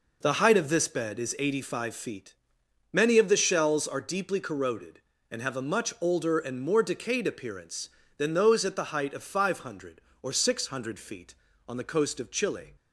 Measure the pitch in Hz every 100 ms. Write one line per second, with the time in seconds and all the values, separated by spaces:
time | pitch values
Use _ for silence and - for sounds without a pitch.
0 | _ _ 147 139 220 208 143 160 - 135
1 | 110 104 120 - 143 139 - 127 117 -
2 | - 98 - _ _ _ _ _ _ 175
3 | 233 226 190 196 - 175 156 151 - 135
4 | - 185 185 190 - 147 131 107 85 -
5 | _ _ _ 113 131 127 135 208 233 -
6 | 175 175 160 156 - 127 139 220 185 170
7 | 214 254 175 - 120 95 85 - - _
8 | _ - 147 165 214 226 190 190 151 151
9 | 143 131 - 196 196 170 131 98 90 80
10 | _ _ 127 - - 247 - 135 113 104
11 | - 95 87 - _ _ - 120 120 160
12 | 143 - 117 - 196 104 82 - _